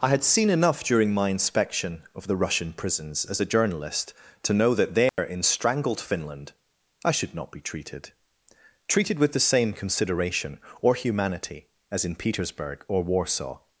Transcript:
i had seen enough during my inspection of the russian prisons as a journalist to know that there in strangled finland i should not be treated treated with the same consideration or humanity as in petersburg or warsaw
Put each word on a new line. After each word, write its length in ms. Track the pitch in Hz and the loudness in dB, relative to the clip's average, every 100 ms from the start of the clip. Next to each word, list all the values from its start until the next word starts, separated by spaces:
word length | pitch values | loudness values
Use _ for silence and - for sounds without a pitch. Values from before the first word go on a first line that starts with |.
i 60 | 131 | 4
had 140 | 139 | 2
seen 260 | - - 214 | 4 4 4
enough 340 | 170 170 147 | 4 4 2
during 300 | - 120 104 | 2 4 4
my 160 | 104 98 | 2 2
inspection 720 | 95 - 110 101 - 90 82 - | 0 0 0 0 -2 -6 -8 -14
of 100 | - | -2
the 100 | 98 | 2
russian 380 | 95 90 - 82 | 2 2 0 -4
prisons 500 | 80 95 - 78 76 | -6 -4 -4 -4 -6
as 160 | - 95 | -4 -2
a 60 | |
journalist 720 | 95 113 110 82 73 - - - - _ | 2 2 2 -2 -4 -6 -8 -14 -20 _
to 120 | - | 0
know 200 | 104 117 | 4 4
that 220 | 110 95 | 4 2
there 280 | 90 127 - | 4 2 0
in 200 | 82 90 | -4 -2
strangled 580 | - - 123 135 131 110 | 0 0 0 0 -2 -4
finland 520 | - 92 76 71 71 _ _ _ _ _ | -2 -4 -4 -10 -14 _ _ _ _ _
i 60 | 165 | -2
should 240 | 156 - | 0 -4
not 160 | 82 71 | -8 -10
be 100 | 73 | -10
treated 500 | - 78 73 71 - _ _ _ _ _ _ _ - | -10 -10 -10 -14 -16 _ _ _ _ _ _ _ 0
treated 320 | 202 214 165 | 0 0 2
with 140 | 147 | 2
the 60 | 139 | 2
same 320 | - 127 113 | 2 4 2
consideration 840 | 98 98 - 92 87 90 - 71 71 - - | -2 -4 -2 0 0 0 -2 -6 -12 -18 0
or 140 | 123 | 2
humanity 720 | 123 123 104 98 90 - 73 _ _ _ | 2 0 0 -2 -4 -10 -12 _ _ _
as 140 | 95 | -4
in 120 | 87 | -4
petersburg 680 | 82 113 107 87 - 73 71 - | -2 -2 -2 -6 -6 -8 -10 -2
or 160 | 98 | -2
warsaw 580 | 87 92 85 - 67 - _ _ | 2 0 0 -4 -6 -10 _ _